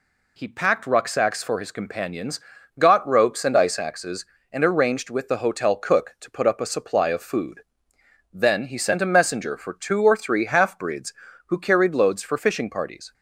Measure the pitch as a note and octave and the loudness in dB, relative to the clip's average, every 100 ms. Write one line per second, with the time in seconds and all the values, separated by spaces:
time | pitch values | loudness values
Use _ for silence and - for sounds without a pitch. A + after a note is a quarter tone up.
0 | _ _ _ _ A#2+ - F#3 F3 C3+ A#2+ | _ _ _ _ -14 -4 -2 -2 2 0
1 | - - G#2+ - - G#2+ G2+ - G2 A2 | 2 0 0 -2 -4 -4 -4 -10 -10 -6
2 | F2+ E2+ A#2 - - - _ - E3 G3+ | -6 -6 -8 -10 -14 -20 _ 2 4 4
3 | C#3+ B2 A#2 A#2 C#3 C3 F2+ - D#2+ - | 4 4 4 2 0 2 2 0 -8 -10
4 | F2+ F#2 - _ _ C3 D#3+ E3+ B2+ B2+ | -10 -12 -12 _ _ -2 0 2 0 -2
5 | - B2 - A2+ A#2+ - A#2 G2+ - C3 | -6 -8 -4 -2 -2 0 0 0 2 0
6 | - _ - - A2+ G#2+ A2+ - - A2 | 0 _ -18 0 0 0 -6 -8 -2 0
7 | E2+ E2+ - B2 C#2+ - _ _ _ _ | 0 -2 -4 -4 -4 -12 _ _ _ _
8 | _ _ _ F#2 A#2 G2+ C3 B2+ - F3+ | _ _ _ 0 0 0 -4 -6 -2 -2
9 | F#3+ F3+ E3 A#2+ E2 C#2+ - - - G3+ | 4 4 4 -4 -6 -8 -10 -12 -4 2
10 | G#3+ A2 - A2 A2 E3 F#3+ - F2 C#2+ | 4 2 0 -2 2 2 2 -2 -8 -8
11 | - - - - _ F3 F#3+ F#3 F#3 D3 | -10 -18 -20 -20 _ -6 2 4 4 4
12 | G2 G2 - D3 G#3+ - A2 F#2+ D#2 - | 2 2 -6 -2 -2 -2 -6 -6 -8 -10
13 | - _ | -20 _